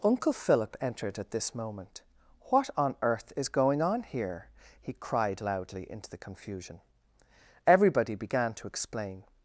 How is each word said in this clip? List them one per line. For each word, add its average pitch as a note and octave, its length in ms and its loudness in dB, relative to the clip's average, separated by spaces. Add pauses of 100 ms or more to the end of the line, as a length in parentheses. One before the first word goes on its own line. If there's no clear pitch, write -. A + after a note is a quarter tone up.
Uncle B3+ 300 4
Philip A#2 480 2
entered A2+ 380 -4
at G2+ 100 -8
this - 240 -4
moment. G#2+ 480 -10 (480)
"What C4 260 4
on C#3 280 2
earth A#2 320 0
is C3+ 140 -4
going C#3 320 2
on G#3 220 0
here?" F#2 460 -6 (320)
he C3 120 -10
cried G#2+ 480 -2
loudly G2 500 -4
into - 180 -12
the - 80 -12
confusion. F#2 640 -12 (880)
Everybody D#3+ 480 6
began A#2 400 -2
to - 160 -12
explain. G2 560 -8 (200)